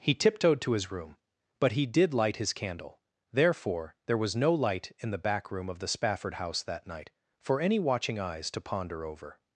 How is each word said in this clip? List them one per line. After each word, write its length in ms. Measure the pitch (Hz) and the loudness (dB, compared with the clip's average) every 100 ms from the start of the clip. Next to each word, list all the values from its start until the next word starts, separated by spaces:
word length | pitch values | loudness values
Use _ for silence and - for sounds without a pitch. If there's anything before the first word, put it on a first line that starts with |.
He 120 | - | 2
tiptoed 460 | 131 214 208 175 143 | 4 4 6 4 4
to 120 | - | 2
his 180 | 110 95 | 0 0
room 240 | 92 80 - _ _ _ _ | -8 -10 -18 _ _ _ _
but 120 | 131 | 2
he 120 | 113 | 2
did 260 | 135 139 180 | 2 4 4
light 260 | 127 110 - | 4 2 0
his 160 | 104 | -6
candle, 460 | - 101 85 76 - _ _ _ | -4 -6 -6 -12 -18 _ _ _
therefore 640 | 117 170 160 110 85 80 _ - | 4 4 2 -4 -4 -6 _ -2
there 100 | 117 | 0
was 180 | 107 | 2
no 160 | 110 147 | 2 2
light 400 | 165 117 92 - - | 4 2 0 -6 -8
in 120 | 113 | -6
the 80 | 98 | -2
back 320 | 104 101 - | 0 -2 -2
room 180 | 95 92 | -6 -6
of 80 | 90 | -6
the 100 | 95 | -6
Spafford 460 | - 113 98 98 | -2 -2 -2 -4
house 300 | 90 87 80 | -4 -6 -6
that 240 | - 85 - | -6 -8 -8
night 240 | 80 - _ _ _ | -12 -12 _ _ _
for 220 | - 135 | 0 2
any 160 | 175 220 | 4 2
watching 420 | 156 123 - 107 | 2 0 0 -2
eyes 300 | 92 80 78 | -4 -4 -6
to 80 | - | -8
ponder 460 | - 101 87 82 | -4 -4 -4 -6
over. 340 | 80 76 76 - _ | -6 -10 -14 -18 _